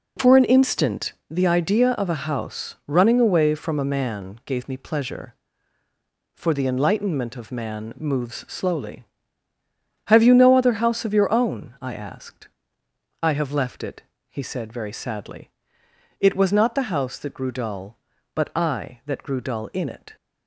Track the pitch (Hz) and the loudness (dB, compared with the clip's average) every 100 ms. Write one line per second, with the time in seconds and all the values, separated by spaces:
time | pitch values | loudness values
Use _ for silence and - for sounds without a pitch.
0 | _ - 254 262 254 262 262 - 131 101 | _ 2 6 6 8 4 4 0 -2 -2
1 | - _ _ 165 180 175 165 214 247 - | -8 _ _ -2 2 2 2 2 2 0
2 | 180 151 139 135 90 - - - - 151 | -2 -4 -4 -4 -4 -10 -14 -16 0 4
3 | 208 247 226 175 151 151 - 151 139 139 | 4 4 4 4 2 0 -2 -2 -2 -2
4 | 127 104 95 107 - 127 123 131 - 151 | -2 -4 -10 -14 -6 -6 -4 -10 -6 -6
5 | 131 - 117 _ _ _ _ _ _ _ | -6 -10 -12 _ _ _ _ _ _ _
6 | _ _ _ _ 170 143 131 127 147 214 | _ _ _ _ -2 0 0 2 0 0
7 | 202 147 120 123 113 123 113 107 110 - | -2 -2 -4 -8 -8 -6 -6 -6 -10 -8
8 | 147 135 120 - - - 185 165 107 80 | -4 -2 -4 -10 -14 -6 -4 -4 -6 -12
9 | - _ _ _ _ _ _ _ _ _ | -20 _ _ _ _ _ _ _ _ _
10 | - 226 233 247 254 262 254 214 233 233 | 4 6 8 8 8 6 4 2 -2 -2
11 | 214 208 202 233 240 113 101 - 127 98 | 0 2 2 2 0 -4 -10 -10 -10 -8
12 | 104 - - _ - _ _ _ _ _ | -10 -12 -18 _ -20 _ _ _ _ _
13 | _ _ 160 147 135 143 127 - 110 - | _ _ -2 -2 -2 -2 -2 -4 -10 -10
14 | _ _ _ - 127 131 110 120 107 110 | _ _ _ -10 -8 -8 -8 -6 -6 -6
15 | 131 107 - 85 - _ _ _ _ _ | -8 -8 -8 -16 -18 _ _ _ _ _
16 | _ _ 196 185 190 208 226 254 233 165 | _ _ 0 2 0 2 2 0 -2 -2
17 | 131 - 143 - 131 120 113 98 98 _ | -4 -6 -10 -6 -6 -4 -6 -6 -10 _
18 | _ _ _ - 151 165 165 120 - - | _ _ _ -4 -2 -2 -2 -2 -8 -12
19 | - 139 - 131 123 113 110 185 151 - | -8 -8 -4 -4 -4 -6 -6 -6 -6 -8
20 | - - _ _ | -18 -20 _ _